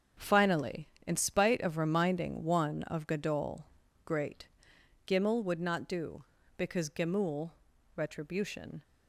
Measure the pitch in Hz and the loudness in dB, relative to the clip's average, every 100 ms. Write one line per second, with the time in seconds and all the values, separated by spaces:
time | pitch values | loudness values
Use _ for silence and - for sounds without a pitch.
0 | _ - - 202 202 165 131 - - _ | _ -14 4 6 8 4 0 -6 -12 _
1 | - 170 - - 208 - - 156 156 165 | -4 0 2 4 4 4 0 0 2 4
2 | 175 180 151 139 160 170 151 156 - 165 | 2 0 -4 -4 0 2 2 -4 -4 -6
3 | 156 156 156 147 65 - - - _ _ | -4 -2 0 0 -2 -8 -16 -20 _ _
4 | - 156 147 - - _ - - _ _ | -4 -4 -4 -8 -20 _ -20 -20 _ _
5 | - 190 208 233 190 170 175 170 - 180 | 0 2 2 0 0 -2 -2 -4 -4 -6
6 | 139 76 - _ _ - 180 185 151 - | -6 -10 -18 _ _ -6 -4 -2 -4 -2
7 | 170 196 185 143 170 - _ _ _ - | -2 0 0 -2 -6 -10 _ _ _ -6
8 | 151 - 151 180 208 - 80 160 _ _ | -6 -6 -6 -4 -4 -6 -10 -14 _ _